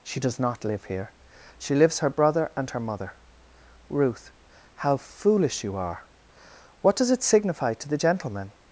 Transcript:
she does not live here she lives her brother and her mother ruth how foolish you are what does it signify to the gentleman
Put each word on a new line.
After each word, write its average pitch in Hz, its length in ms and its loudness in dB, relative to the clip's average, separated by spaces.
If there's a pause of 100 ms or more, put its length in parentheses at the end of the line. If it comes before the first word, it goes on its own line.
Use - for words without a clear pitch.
she - 160 -8
does 123 200 -2
not 123 240 -2
live 107 220 -4
here 95 280 -6 (440)
she - 180 -2
lives 160 240 4
her 151 100 0
brother 151 480 2
and 131 140 -4
her 123 80 -6
mother 104 340 -6 (760)
ruth 139 420 -2 (440)
how 143 220 0
foolish 196 680 0
you 98 120 -6
are 90 320 -6 (760)
what 196 140 4
does 247 160 0
it 247 120 0
signify 180 520 2
to - 120 -14
the 147 100 -2
gentleman 135 560 -2 (200)